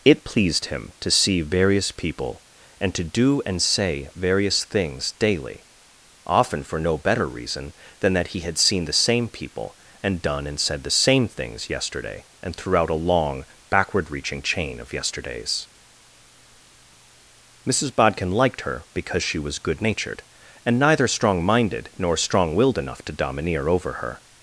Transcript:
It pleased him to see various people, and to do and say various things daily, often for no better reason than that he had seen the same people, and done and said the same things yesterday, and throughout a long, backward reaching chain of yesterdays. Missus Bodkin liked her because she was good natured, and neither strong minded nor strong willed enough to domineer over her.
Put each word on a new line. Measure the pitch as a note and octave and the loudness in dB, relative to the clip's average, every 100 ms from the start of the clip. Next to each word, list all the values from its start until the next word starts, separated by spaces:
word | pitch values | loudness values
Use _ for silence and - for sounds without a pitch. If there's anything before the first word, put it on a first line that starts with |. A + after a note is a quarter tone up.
It | C3 D3+ | 8 6
pleased | - - F#2 - | 4 2 2 0
him | - C2+ G1+ - | -4 -8 -10 -6
to | - | 0
see | - - F#2 | 2 4 2
various | D2+ F2+ G2 G2 - | 2 4 4 4 0
people, | - E2 - B1+ - - - - - | -4 -6 -4 -6 -8 -18 -20 -20 -4
and | F#2+ | -2
to | F2+ | -2
do | E2 - C3 C#3 | -2 2 4 2
and | - F#2 | 0 -2
say | - - G2 C#2 C#2 | 0 0 0 -2 -6
various | E2+ F2+ G2 G2+ - | -4 0 2 2 0
things | - G#2+ E2 C2+ - - | 0 -2 -2 -4 -8 0
daily, | A2 F2+ A#1+ - - - - - - - | 0 0 -4 -14 -20 -20 -20 -20 -20 -16
often | - G2 B2 D2+ | 0 2 2 -2
for | D2+ D#2+ | -4 -2
no | E2 D#2 | 0 0
better | F#2 A#2 D#2 | 0 0 -2
reason | A#1+ A#1+ - C#2+ - - - | -4 -8 -8 -10 -14 -20 -2
than | G2 | 0
that | F#2 E2+ | 2 -2
he | F#2+ | -4
had | E2 D#2+ | -4 0
seen | - F#2+ | 0 0
the | D#2 | 0
same | - - A#2+ A#2 | 0 2 2 -2
people, | - C#2 - G#1 - - - | -8 -12 -10 -10 -12 -20 -4
and | G2+ F2+ | -2 0
done | D#2+ C#2+ C#2+ | -2 -2 -4
and | D2 | -4
said | - D2 | -4 -4
the | C2+ | -2
same | - - C3+ A#2 | 2 4 4 2
things | - A#1+ A1+ - | -4 -8 -8 -6
yesterday, | C2+ - C#2 A1 G1+ - - | -6 -4 -6 -8 -12 -16 -12
and | F#2+ | -10
throughout | F2 F#2+ F2+ E2 | -8 2 2 2
a | D#2+ | 0
long, | E2 F2 D2 C2+ - - - | 2 2 2 -4 -10 -20 0
backward | G2 F#2+ G2+ D2+ | 0 2 -2 -2
reaching | D2 - C#2+ | -6 -6 -6
chain | - - D2 A#1 | -4 -4 -4 -8
of | A#1+ | -10
yesterdays. | C#2+ - - - A#1+ - - - - - - - - - - - - - - - - - - - - - - | -6 -6 -6 -10 -8 -6 -6 -8 -20 -20 -20 -20 -20 -20 -20 -20 -20 -20 -20 -20 -20 -20 -20 -20 -20 -20 -8
Missus | - C3+ C#3+ | -2 0 0
Bodkin | - A2 - F2+ | 4 4 4 -2
liked | G2+ C3 - | 2 0 0
her | - B1 - | -8 -8 -6
because | F2+ - F2 | -8 -4 -4
she | - D#2+ | -2 -4
was | D2 - | -6 -6
good | - D2 | -4 -2
natured, | A2 G2+ - - - - - - | -2 -2 -6 -10 -16 -20 -20 -6
and | B2 A#2+ | 0 4
neither | C#3+ D#3 A#2+ | 4 4 2
strong | - A2+ F#2 | 2 2 2
minded | F2 A2+ A2 - - - | 4 4 2 -2 -10 -4
nor | F2+ | 0
strong | E2 - G#2 E2+ | 0 2 2 2
willed | E2 C3+ F#2+ | 4 2 2
enough | C2+ - | -6 -8
to | - | -10
domineer | D2+ C#2+ C2+ E2+ D#2 D2 | -4 -4 -2 -2 0 2
over | F2+ C2+ | 0 0
her. | A#1+ A#1+ A#1+ - - | -6 -8 -10 -18 -20